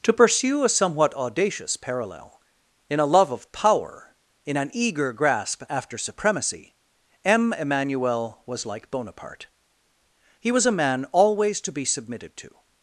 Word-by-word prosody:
To 225 - +4
pursue 240 +5 +5
a 245 - +4
somewhat 180 -9 +3
audacious 135 - -2
parallel, 125 -2 -9 0.5
in 145 +1 -1
a 150 - +4
love 185 +4 +5
of 120 - -10
power, - - 0 0.3
in 145 0 -3
an 140 0 -3
eager 215 - -1
grasp 110 - 0
after - - -6
supremacy, - - -2 0.5
M. 230 +3 +4
Emanuel 130 -6 -2
was 125 -1 -6
like 105 +2 -11
Bonaparte. 125 -6 -10 0.9
He 235 +1 -1
was 255 -1 +4
a 245 - +5
man 135 - 0
always 210 +2 +3
to 190 - -6
be 145 - -6
submitted 120 -2 -4
to. - - -14
150 Hz, 145 wpm, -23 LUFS, 130-215 Hz, 0.9 s, pursue